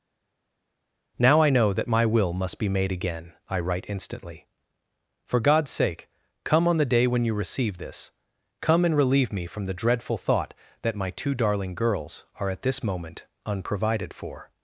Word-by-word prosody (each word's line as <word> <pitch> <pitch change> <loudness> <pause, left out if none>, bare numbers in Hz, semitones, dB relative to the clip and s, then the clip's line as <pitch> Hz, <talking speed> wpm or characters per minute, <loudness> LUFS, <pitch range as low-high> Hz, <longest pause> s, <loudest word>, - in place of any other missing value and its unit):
Now 135 +6 +6
I 155 - +5
know 120 -6 +4
that 95 - -2
my 115 0 +3
will 110 -6 +2
must 90 -1 -2
be 105 - -1
made 95 -1 0
again, 85 -2 -5 0.2
I 95 - -1
write 90 +2 -3
instantly. 100 -2 -5 0.8
For 125 - +1
God's 150 +3 +4
sake, 85 -5 0 0.3
come 165 +2 +3
on 175 -1 +3
the 150 - +3
day 125 -1 +3
when 125 -1 +1
you 115 -1 0
receive 105 -1 0
this, - - -6 0.5
come 165 +2 +3
and 165 -3 +2
relieve 135 -2 +3
me 95 -4 -4
from 100 +5 -7
the 95 - -3
dreadful 120 +5 -1
thought - - -1 0.3
that 115 -1 -1
my 95 -2 -3
two 140 +8 -2
darling 105 -6 -1
girls 105 -8 -2
are 100 - -2
at 95 +4 -6
this 130 0 +3
moment 90 -6 -5 0.2
unprovided 105 0 -2
for. - - -11
110 Hz, 175 wpm, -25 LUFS, 95-125 Hz, 0.8 s, Now